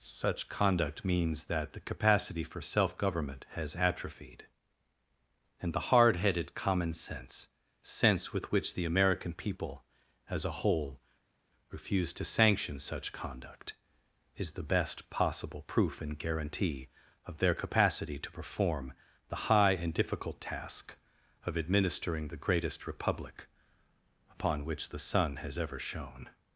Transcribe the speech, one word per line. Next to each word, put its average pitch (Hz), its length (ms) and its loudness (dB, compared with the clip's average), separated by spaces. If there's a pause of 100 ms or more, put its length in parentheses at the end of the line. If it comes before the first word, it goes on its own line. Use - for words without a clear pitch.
Such - 460 -4
conduct 85 560 2
means 85 400 2
that 78 280 -2
the - 60 -10
capacity 104 640 2
for 78 160 -8
self 92 380 2
government 80 540 -2
has 78 240 -4
atrophied; 87 720 -2 (1120)
and 87 120 -2
the - 200 0
hard 117 220 8
headed 87 400 0
common 90 380 0
sense - 560 -6 (340)
sense - 500 2
with - 180 -4
which 98 220 2
the 90 100 -2
American 90 520 2
people, 85 500 -6 (420)
as 85 160 -2
a 78 200 -2
whole, 78 360 2 (720)
refuse 90 440 0
to - 100 -4
sanction 104 560 2
such - 340 -4
conduct - 600 -10 (600)
is - 200 -6
the 87 100 -6
best - 460 0
possible - 540 0
proof - 360 0
and 76 180 -4
guarantee 78 680 -2 (380)
of 78 140 -10
their 90 140 4
capacity 82 640 0
to - 140 -8
perform 80 640 -2 (340)
the - 240 -2
high 104 200 6
and 85 200 0
difficult - 480 -2
task - 560 -8 (480)
of 82 140 0
administering 82 720 2
the 78 120 -10
greatest 82 460 0
republic - 600 -6 (840)
upon 76 340 0
which 78 240 -4
the - 160 -2
sun 78 320 2
has 71 220 -6
ever 69 200 -4
shone. 65 520 -8 (260)